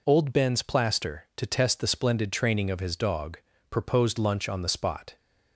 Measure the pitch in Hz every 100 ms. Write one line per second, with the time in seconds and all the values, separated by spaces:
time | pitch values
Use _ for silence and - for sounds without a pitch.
0 | - 151 143 139 131 123 - 135 117 -
1 | 82 78 _ - 117 - 127 - 113 -
2 | 127 117 104 - 117 107 98 90 92 85
3 | 107 82 76 80 _ _ _ 117 - 127
4 | 120 113 107 101 - 95 87 - 92 80
5 | - - _ _ _